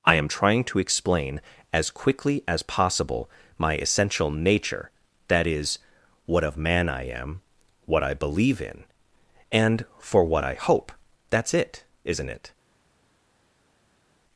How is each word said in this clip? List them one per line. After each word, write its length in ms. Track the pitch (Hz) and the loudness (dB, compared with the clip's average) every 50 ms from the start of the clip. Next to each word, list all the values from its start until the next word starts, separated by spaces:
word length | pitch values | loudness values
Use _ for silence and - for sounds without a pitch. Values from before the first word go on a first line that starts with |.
| _ | _
I 120 | 82 82 | 4 4
am 120 | 80 73 | 4 2
trying 360 | 73 - - 101 101 107 123 127 | -2 -2 2 2 4 4 2 0
to 140 | - - 98 | 0 -2 -2
explain 600 | 92 - - - _ 95 90 82 71 67 69 73 - - - - _ _ | 0 0 -4 -2 _ 2 2 2 0 -2 -8 -10 -12 -16 -20 -20 _ _
as 200 | - 80 80 - | -2 0 0 -2
quickly 520 | - - - 135 135 - - 147 143 139 - | -6 -2 -2 -2 -2 0 -2 -2 -2 -2 -2
as 160 | - 87 78 - | -4 -4 -4 -4
possible 680 | - - - 92 92 - - 82 69 62 60 - _ - - - _ _ - | -4 0 2 2 2 2 -2 -4 -4 -4 -6 -6 _ -16 -20 -20 _ _ -4
my 160 | 78 78 78 | -2 -2 -2
essential 560 | 73 - - - - 101 101 - - 85 73 | -2 -2 -2 0 0 0 0 0 -2 -2 -2
nature, 580 | 73 78 82 92 104 101 - - - 50 50 - _ _ _ _ _ _ _ | -2 0 2 2 2 2 0 -4 -8 -8 -10 -16 _ _ _ _ _ _ _
that 180 | - 87 85 87 | 0 2 2 2
is 320 | 85 78 73 73 - - - _ _ _ _ _ _ _ _ _ | 0 -2 -2 -4 -6 -8 -8 _ _ _ _ _ _ _ _ _
what 180 | - 82 87 80 | 0 0 0 0
of 140 | 76 71 | 0 -4
man 320 | 76 78 82 87 87 87 80 | -4 -2 0 2 2 0 0
I 180 | 67 65 64 | -4 -6 -8
am, 340 | 62 60 60 62 71 85 92 _ _ _ _ _ _ _ _ _ | -10 -10 -10 -10 -10 -12 -14 _ _ _ _ _ _ _ _ _
what 180 | - 80 76 69 | 0 0 0 0
I 120 | 69 73 | 0 -4
believe 460 | 71 76 73 73 90 113 135 127 - | -4 -4 -2 0 0 0 0 0 -2
in, 220 | - 50 - - - _ _ _ _ _ _ _ _ _ _ _ _ _ | -8 -12 -12 -18 -20 _ _ _ _ _ _ _ _ _ _ _ _ _
and 340 | 113 110 110 110 113 110 110 _ _ - | 2 2 4 4 2 0 -2 _ _ -20
for 240 | - - - 101 | -10 2 4 4
what 220 | 87 80 80 76 69 | 4 6 2 0 0
I 100 | 65 65 | -2 -6
hope, 380 | - - - 160 - - - - - _ _ _ _ _ _ | -4 2 2 2 2 2 -6 -20 -20 _ _ _ _ _ _
that's 240 | - 113 117 - - | -2 -2 0 0 -2
it, 280 | 175 - - - - _ _ _ _ _ | -2 -2 -2 -8 -20 _ _ _ _ _
isn't 260 | - 85 73 69 64 | -6 -6 -4 -6 -8
it? 220 | 55 - - - _ _ _ _ _ _ _ _ _ _ _ _ _ _ _ _ _ _ _ _ _ _ _ _ _ _ _ _ _ _ _ _ _ _ _ _ _ | -10 -14 -18 -20 _ _ _ _ _ _ _ _ _ _ _ _ _ _ _ _ _ _ _ _ _ _ _ _ _ _ _ _ _ _ _ _ _ _ _ _ _